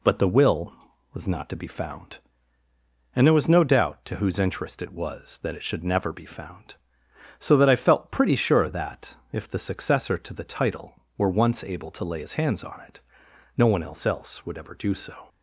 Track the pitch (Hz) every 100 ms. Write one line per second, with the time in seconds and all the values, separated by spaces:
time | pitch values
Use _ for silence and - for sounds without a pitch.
0 | 110 95 95 107 139 80 87 - _ _
1 | _ - 98 82 - 80 - - 80 76
2 | - - _ _ _ _ _ _ _ _
3 | _ - 139 160 135 170 151 131 78 -
4 | - 92 98 92 95 - - - 87 87
5 | 80 73 - - 85 80 - 82 90 90
6 | 85 87 80 - 78 87 - - _ _
7 | _ _ - - - 143 139 127 - 156
8 | - - 254 135 - 135 78 82 73 -
9 | - - _ 110 - - - 92 - 135
10 | - 90 - 82 - - 123 - - _
11 | _ - 98 90 117 117 - 87 80 -
12 | 87 82 76 - 156 98 - - - -
13 | _ _ _ _ _ - 120 95 80 -
14 | 110 82 - - - - - 90 101 98
15 | - - - _